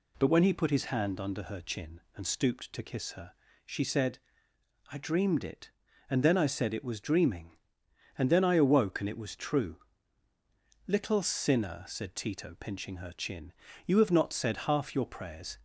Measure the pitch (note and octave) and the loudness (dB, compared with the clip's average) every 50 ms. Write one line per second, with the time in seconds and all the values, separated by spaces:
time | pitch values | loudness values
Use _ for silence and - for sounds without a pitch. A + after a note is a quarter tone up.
0 | _ _ _ - C3+ C#3 D#3+ E3+ F3 G3 F3+ - E3+ C#3+ D3 B2+ - - C3+ A#2 | _ _ _ 0 2 4 6 6 6 4 4 2 0 0 2 0 0 -2 -2 -2
1 | G#2 G2+ F#2+ F#2 G2 G2 F#2+ G#2+ F#2+ - G2+ F2+ - - - - E2+ D#2 E2 E2 | 0 -2 -2 -4 -4 -4 -4 -6 -6 -6 -8 -10 -8 -8 -8 -8 -8 -10 -14 -18
2 | _ _ _ - F#2 - - - - B2+ A#2+ - - - - - - - - A2 | _ _ _ -8 -6 -6 -2 0 0 0 0 -2 -10 -12 -10 -10 -10 -8 -8 -8
3 | - - - - E2+ F#2 _ _ _ _ _ _ _ - - - C#3+ - - D3 | -8 -8 -10 -12 -14 -16 _ _ _ _ _ _ _ -10 -4 -4 -4 0 0 0
4 | C3 B2+ A2+ _ _ _ _ _ _ _ _ _ _ _ _ _ _ - - C#3 | 0 0 -2 _ _ _ _ _ _ _ _ _ _ _ _ _ _ -12 -12 -10
5 | - - D#3+ F3+ G3 G3 F3 C3 - D#2+ - _ - - _ _ _ _ _ _ | -4 0 0 2 4 4 2 0 0 -4 -10 _ -18 -20 _ _ _ _ _ _
6 | _ - C#3 B2+ B2+ D#3 F3+ F#3+ D#3+ C3+ - - B2+ G#2+ A2 - - B2+ A2+ G2+ | _ 0 0 4 6 6 6 6 2 2 2 0 -2 0 0 -2 -4 -4 -6 -6
7 | - - D3+ F3+ F3 C3+ F#2+ E2+ E2 E2+ _ _ _ _ _ _ _ _ _ _ | -2 2 4 4 4 4 2 -2 -10 -18 _ _ _ _ _ _ _ _ _ _
8 | _ _ _ - C3+ B2+ D#3+ F#3 F#3+ F3+ F3+ E3 D3+ C3 C#3+ C#3 A2 F#2+ - - | _ _ _ -2 2 4 4 4 4 4 6 6 6 6 6 4 4 2 -2 -4
9 | G2+ G2+ - - A2 G2+ - _ - - - C#3+ A2+ E2+ D#2+ - _ _ _ _ | -4 -4 -4 -6 -10 -10 -10 _ -8 -2 0 0 0 -2 -8 -14 _ _ _ _
10 | _ _ _ _ _ _ _ _ _ _ _ _ _ _ _ _ _ - F#3 G#3 | _ _ _ _ _ _ _ _ _ _ _ _ _ _ _ _ _ -2 -2 -2
11 | - - A3 G#3 F3 - - - - - C3+ A#2+ G#2 F2+ E2+ E2+ F#2 - - - | 0 0 0 0 0 -2 -4 -2 2 2 2 2 2 -2 -8 -12 -12 -12 -8 -8
12 | G#2 F#2 _ - - A#2 F#2+ - - E2+ E2+ _ - A#2 G2+ F#2+ - - F#2 F2 | -8 -8 _ -6 -6 -6 -6 -6 -10 -14 -14 _ -10 -8 -8 -8 -8 -10 -10 -10
13 | F2+ F2 - - - - G2 E2+ E2 E2 _ _ - - - - _ - F3+ G#3+ | -10 -12 -10 -10 -8 -8 -8 -10 -12 -16 _ _ -20 -20 -20 -14 _ 2 4 4
14 | A3 - F3 E3 - - - - - A#2+ G#2+ - - - D3 D3 C3+ - - C#3 | 6 6 4 4 4 2 -2 -2 -2 -2 -2 -2 0 0 0 0 0 -2 -4 -4
15 | A#2+ - - - G2+ F2 D#2 D#2+ F2 - - - | -4 -4 -6 -12 -10 -10 -10 -12 -12 -12 -12 -12